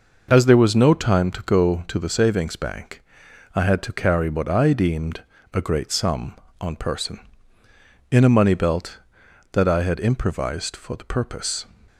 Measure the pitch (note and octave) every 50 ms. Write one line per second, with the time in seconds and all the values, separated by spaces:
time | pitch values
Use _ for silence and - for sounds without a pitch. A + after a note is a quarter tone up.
0 | _ _ _ _ _ - B2+ B2+ B2 B2+ B2 A#2+ A#2 G#2+ G#2+ A2+ A#2+ D3 E3 -
1 | - A#2 G2 F2+ F2+ F#2 - - - - G2+ F#2 F2+ F2 F2 E2+ F2 - - F#2
2 | E2+ E2 - - A2+ A2+ G#2 G2 E2 D#2+ - - - B1 G1+ G#1+ - _ - -
3 | _ _ _ - - - - - - _ _ G2 F2+ G2+ G2 F2+ - - - -
4 | - G2 F2 E2+ E2 D#2+ D#2 D#2+ D2+ D2+ E2+ A2 C#3+ D3+ D3 A#2+ F#2 F2 E2 D#2
5 | D#2 D#2+ E2 - - _ _ _ _ _ - G2 F2+ - E2 D2 - - - -
6 | - F#2 D2+ B1 A#1 C#2 - - _ _ _ _ - E2+ D#2 - - - D2 -
7 | - - - - - - _ _ _ _ _ _ _ _ _ _ _ _ _ _
8 | _ _ B2 B2 B2+ B2+ A#2+ A2 G2+ G2+ F#2 F2 F2 E2+ E2 E2+ - - - -
9 | _ _ _ _ _ _ _ _ _ _ - G#2 F#2 F#2 E2+ E2+ F2 F#2 E2+ -
10 | - A#2 C3 - - F#2+ D#2 - C2+ B1 D2 E2 - - - - - - - -
11 | - _ - B2+ A#2+ - - - - - - - - _ - _ _ _ _